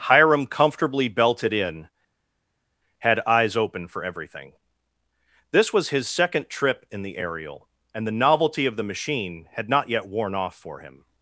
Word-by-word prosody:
Hiram 150 -3 +7
comfortably 145 -2 +1
belted 115 +1 +1
in, 85 -6 -3 1.1
had 115 -1 +3
eyes 115 -2 +3
open 90 -6 -2
for - - -9
everything. - - -10 1.0
This - - +4
was - - +2
his 135 -3 -2
second 175 -4 0
trip 135 -2 -1
in 100 -2 -9
the 95 -2 -11
Ariel, 85 -3 -9 0.3
and 110 0 -5
the 110 - -3
novelty 155 +5 +3
of 130 -5 -1
the - - -4
machine 95 - -6
had 115 -1 -7
not 140 -1 +2
yet 115 -4 -1
worn 100 -1 -4
off 95 -2 -4
for - - -15
him. 65 +1 -21
115 Hz, 160 wpm, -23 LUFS, 95-140 Hz, 1.1 s, Hiram